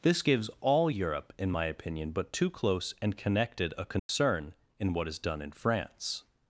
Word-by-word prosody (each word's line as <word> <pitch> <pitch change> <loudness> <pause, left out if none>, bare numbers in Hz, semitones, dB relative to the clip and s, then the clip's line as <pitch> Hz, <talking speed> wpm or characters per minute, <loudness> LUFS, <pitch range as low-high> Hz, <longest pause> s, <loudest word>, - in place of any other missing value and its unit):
This 170 +1 +5
gives 125 -7 +4
all 155 +5 +6
Europe, 100 - -2
in 95 -1 0
my 85 -2 +1
opinion, 80 0 -5
but - - -3
too 180 +1 +2
close 90 - 0
and 105 -2 0
connected 100 -4 0
a - - -4
concern 75 -1 +1 0.2
in 95 -2 0
what 85 -1 -1
is 80 0 -5
done 80 -3 -3
in 75 0 -9
France. 110 +6 -1
95 Hz, 185 wpm, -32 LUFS, 80-115 Hz, 0.2 s, all